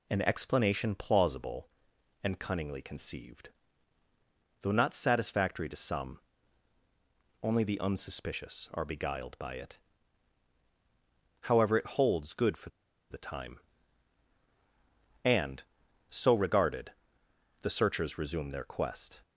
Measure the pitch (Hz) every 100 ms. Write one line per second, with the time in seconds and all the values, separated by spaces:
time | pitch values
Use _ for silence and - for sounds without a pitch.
0 | _ 101 98 - - 131 104 101 113 98
1 | - 104 87 65 62 60 - _ _ _
2 | _ _ 98 90 - 90 76 71 - 76
3 | - 73 60 58 - _ _ _ _ _
4 | _ _ _ _ _ _ 98 104 139 -
5 | 135 117 110 104 95 - 80 - - 76
6 | 65 67 _ _ _ _ _ _ _ _
7 | _ _ _ _ 110 117 107 104 98 95
8 | - - 82 - - - - - 76 76
9 | 73 67 64 - 67 64 - - _ _
10 | _ _ _ _ _ _ _ _ _ _
11 | _ _ _ _ - 117 107 110 - -
12 | 135 87 76 - 117 85 - _ _ _
13 | _ - - 69 62 65 _ _ _ _
14 | _ _ _ _ _ _ _ _ _ _
15 | _ _ 123 113 71 69 - _ _ _
16 | _ - 135 113 92 104 82 65 - _
17 | _ _ _ _ _ _ 104 - 107 -
18 | 78 - 76 82 71 69 - - 65 -
19 | - - _